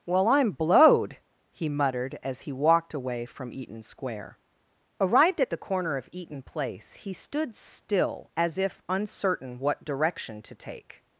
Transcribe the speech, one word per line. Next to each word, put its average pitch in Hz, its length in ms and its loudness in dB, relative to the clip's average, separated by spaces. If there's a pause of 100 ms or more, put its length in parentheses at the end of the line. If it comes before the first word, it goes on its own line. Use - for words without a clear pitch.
"Well, 185 220 2
I'm 254 240 4
blowed!" 160 640 6 (340)
he 160 160 -4
muttered 139 540 0
as 131 200 -6
he 143 100 -8
walked 156 420 2
away 123 320 -4
from 123 260 -10
Eaton 113 300 -10
Square. - 560 -8 (640)
Arrived 269 420 4
at 269 100 2
the 165 80 -4
corner 180 380 -2
of 131 160 -6
Eaton 151 300 -10
Place, 123 520 -6
he 190 200 -8
stood 277 420 -4
still - 800 -2
as 165 220 0
if 190 320 -2
uncertain 185 680 -2
what 135 260 -2
direction 139 580 -2
to - 120 -16
take. - 500 -14 (160)